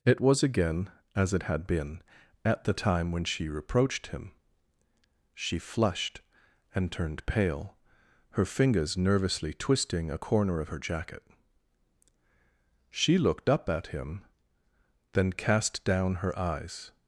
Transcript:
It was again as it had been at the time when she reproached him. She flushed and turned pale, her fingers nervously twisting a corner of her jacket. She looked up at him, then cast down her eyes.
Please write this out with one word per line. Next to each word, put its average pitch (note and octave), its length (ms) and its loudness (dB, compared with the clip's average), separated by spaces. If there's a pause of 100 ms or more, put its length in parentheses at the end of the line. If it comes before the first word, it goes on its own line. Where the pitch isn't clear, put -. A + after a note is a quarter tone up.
It B2 160 6
was C3+ 220 6
again F#2 480 2 (260)
as F#2+ 180 4
it F2 100 0
had E2 240 -2
been D#2+ 340 -2 (420)
at A2 200 0
the G#2 100 0
time E2+ 380 0
when E2+ 120 -2
she D#2+ 240 -4
reproached B2 600 -2
him. - 260 -12 (1000)
She - 240 -6
flushed - 640 -2 (520)
and F#2 180 0
turned D#2 360 -4
pale, E2+ 500 -2 (540)
her G2 140 2
fingers G2+ 520 2
nervously F#2 560 0
twisting F2 560 -2
a C#2 80 -4
corner G2 440 0
of D2+ 80 -6
her D#2+ 100 -8
jacket. - 460 -8 (1600)
She - 300 2
looked A2+ 320 2
up C3 200 2
at D#2+ 180 -2
him, D2+ 380 -8 (880)
then F#2+ 200 2
cast - 500 -2
down F#2 320 0
her F2+ 240 -4
eyes. E2+ 520 -6 (180)